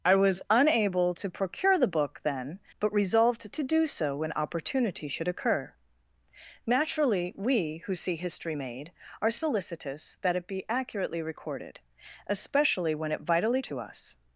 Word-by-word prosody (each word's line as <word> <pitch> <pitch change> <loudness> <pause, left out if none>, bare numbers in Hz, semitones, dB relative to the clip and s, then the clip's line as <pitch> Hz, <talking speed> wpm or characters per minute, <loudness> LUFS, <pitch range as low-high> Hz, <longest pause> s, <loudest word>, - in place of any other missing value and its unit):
I 185 +2 +7
was 195 -1 +3
unable 210 -8 +4
to 195 - -3
procure 270 - +1
the 255 - +3
book 155 -6 -2
then, 140 +4 -4 0.2
but 210 0 0
resolved 220 +2 +3
to 305 - -2
do 320 +4 +2
so 150 - 0
when 155 +1 -3
opportunity 170 - -2
should 165 +4 -3
occur. 180 - -1 0.9
Naturally, 245 - +1
we 195 - 0
who 195 - -2
see 180 -1 +3
history 165 -1 -3
made, 140 +2 -8 0.3
are 225 - +3
solicitous 175 - 0
that 180 -1 +1
it 175 - -6
be 190 -1 -5
accurately 220 -9 -2
recorded, 160 -1 -8 0.5
especially 205 - +2
when 155 0 -4
it 155 - -2
vitally 195 +12 +1
to 145 - -5
us. 115 - -2
185 Hz, 150 wpm, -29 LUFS, 160-230 Hz, 0.9 s, I